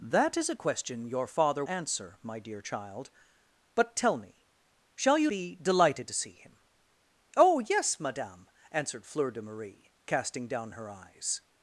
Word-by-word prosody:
"That 320 - +3
is 335 0 +1
a 330 - -2
question 120 - -3
your 130 +1 -3
father 145 -3 +2
answer, 140 - -4
my 110 -1 -10
dear 105 -1 -11
child. 100 -1 -9 0.7
But 235 0 +3
tell - - +3
me, - - -17 0.5
shall 275 +2 +5
you 305 -1 +3
be 180 -6 -5
delighted 175 -9 +4
to - - -10
see - - -1
him?" - - -25 0.8
"Oh, 330 0 +9
yes, 395 - +2
madame," - - -7 0.2
answered 130 -9 -3
Fleur 140 +2 -1
de 115 0 -10
Marie, 110 -2 -14
casting 125 -3 -2
down 115 -2 -6
her 110 -2 -12
eyes. 90 -3 -4
135 Hz, 160 wpm, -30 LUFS, -, 0.8 s, Oh